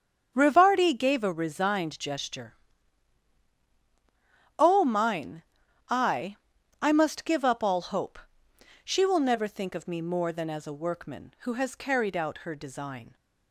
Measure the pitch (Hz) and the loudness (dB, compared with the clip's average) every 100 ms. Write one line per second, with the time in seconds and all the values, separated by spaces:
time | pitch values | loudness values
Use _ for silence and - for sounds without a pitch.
0 | _ _ _ 247 285 320 381 381 359 240 | _ _ _ 2 6 8 8 6 2 2
1 | 254 277 208 160 160 147 190 202 165 - | 0 0 -2 -2 -6 -2 -2 0 -4 -8
2 | 143 139 - 131 113 _ _ _ _ _ | -8 -8 -8 -12 -14 _ _ _ _ _
3 | _ _ _ _ _ _ _ _ _ _ | _ _ _ _ _ _ _ _ _ _
4 | _ _ _ _ _ - 320 403 294 208 | _ _ _ _ _ 4 6 6 4 2
5 | 226 185 90 160 _ _ _ _ - 247 | 0 -2 -6 -14 _ _ _ _ -6 0
6 | 240 135 175 202 _ _ _ _ 294 302 | 0 0 -4 -12 _ _ _ _ 2 4
7 | 311 - - 320 254 233 208 180 - 190 | 2 -2 -2 0 0 0 0 -2 -2 -4
8 | 131 - - _ _ _ - - - - | -4 -12 -20 _ _ _ -20 -20 -4 0
9 | 381 359 262 226 214 - 185 170 170 170 | 2 2 2 0 -2 -6 -8 -8 -6 -6
10 | 165 180 170 165 160 151 151 143 170 170 | -4 -2 -2 -4 -6 -6 -10 -6 -6 -6
11 | - 117 120 _ - 233 262 - - 262 | -10 -14 -16 _ -8 -4 -6 -6 -2 -2
12 | 208 180 156 - 175 147 143 127 143 131 | 0 -2 -6 -6 -12 -10 -10 -10 -10 -12
13 | 113 _ _ _ _ | -16 _ _ _ _